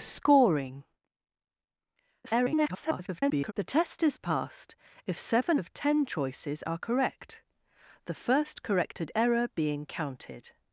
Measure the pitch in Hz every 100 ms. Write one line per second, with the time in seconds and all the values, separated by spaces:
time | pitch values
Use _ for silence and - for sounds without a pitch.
0 | - - - 285 233 151 131 135 - _
1 | _ _ _ _ _ _ _ _ _ _
2 | _ _ - 240 247 302 302 175 - -
3 | 180 170 190 143 139 - 180 294 349 -
4 | 311 - 180 147 135 - - - - -
5 | - 170 - 233 254 302 175 - 285 302
6 | 277 - 135 - 147 151 - 170 - 247
7 | 247 - - - _ _ _ _ - -
8 | - 156 - 269 302 - - 190 - -
9 | 160 214 240 233 240 - 151 147 147 -
10 | 147 131 - 123 - _ _